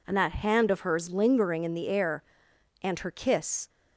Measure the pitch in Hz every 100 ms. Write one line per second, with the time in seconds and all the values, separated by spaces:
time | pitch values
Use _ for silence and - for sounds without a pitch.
0 | - 196 165 - 208 220 220 190 185 165
1 | 170 185 226 262 185 165 165 170 - 196
2 | 175 151 _ _ _ _ _ _ 190 175
3 | 180 - 262 233 - - - _ _